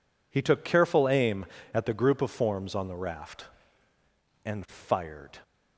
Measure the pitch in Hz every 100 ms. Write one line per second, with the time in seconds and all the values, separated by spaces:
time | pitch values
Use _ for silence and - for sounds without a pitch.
0 | _ _ _ 139 135 143 - 175 170 165
1 | 135 139 117 98 92 - - 113 110 104
2 | 127 135 127 - 113 98 95 101 95 87
3 | 90 80 73 - - _ _ _ _ _
4 | _ _ _ _ 110 104 92 - - 101
5 | 82 76 69 - _ _ _